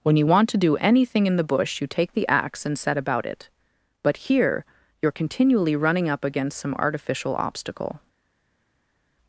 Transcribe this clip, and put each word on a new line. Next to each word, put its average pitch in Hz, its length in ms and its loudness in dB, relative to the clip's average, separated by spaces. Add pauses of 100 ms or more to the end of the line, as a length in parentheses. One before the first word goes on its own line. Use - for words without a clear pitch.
When 156 140 4
you 151 80 4
want 185 260 4
to - 80 -2
do 170 200 2
anything 226 500 2
in 185 80 2
the 175 80 0
bush, - 380 -2
you 143 60 -4
take - 260 -4
the - 160 -2
axe - 360 -2
and 147 140 -4
set 143 180 -2
about 131 280 -4
it; - 240 -12 (520)
but - 300 -2
here 220 340 0 (380)
you're 151 100 0
continually 180 640 0
running 160 320 0
up 147 160 -2
against 139 360 -4
some 143 160 -6
artificial 147 600 -4
obstacle." - 680 -8 (1300)